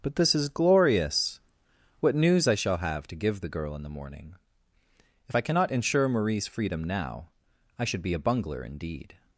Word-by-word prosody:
But 140 +1 -6
this 170 -2 +5
is 145 -2 0
glorious! 165 - +4 0.6
What - - +2
news 170 +3 +4
I - - +5
shall 100 -3 -1
have 80 -4 -5
to - - -12
give 105 +3 -2
the - - -7
girl 75 -2 -6
in 75 - -11
the 75 - -12
morning! 70 +3 -14 0.9
If - - +1
I 120 - +4
cannot 175 +6 +1
ensure 135 +2 +2
Marie's 110 -4 -1
freedom 90 -8 -5
now 85 -4 -6 0.5
I - - -2
should - - -3
be 90 - -3
a 85 - -2
bungler 120 +5 -2
indeed. 75 +1 -11
100 Hz, 185 wpm, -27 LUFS, -, 0.9 s, this